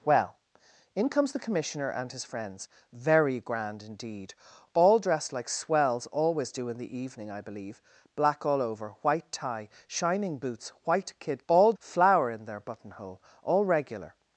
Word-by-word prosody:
Well, - - +3 0.6
in - - +1
comes 285 -2 +1
the 280 - -5
Commissioner 155 - -3
and 125 0 -6
his 130 0 -8
friends, 110 -7 -9 0.2
very 135 +1 +3
grand 110 -2 -6
indeed, 105 -2 -12 0.4
all 190 +7 +8
dressed 180 -8 -1
like 125 -4 -7
swells 145 -6 +1
always 155 -4 0
do 125 -2 -6
in 120 -1 -6
the 125 +1 -10
evening, 125 -4 -9
I 100 0 -9
believe, 105 +1 -13 0.3
black 150 +1 +1
all 140 -2 +2
over, 110 -3 -5
white 150 +1 0
tie, 110 -3 -6 0.2
shining 175 -1 -1
boots, 125 -3 -8
white 180 +3 0
kid 140 -5 -6
all, 190 +7 +8
flower 180 -9 +4
in 110 -1 -12
their 105 -3 -10
buttonhole, 100 -4 -14 0.2
all 195 +5 +3
regular. 140 - -2
130 Hz, 160 wpm, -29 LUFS, 110-165 Hz, 0.6 s, all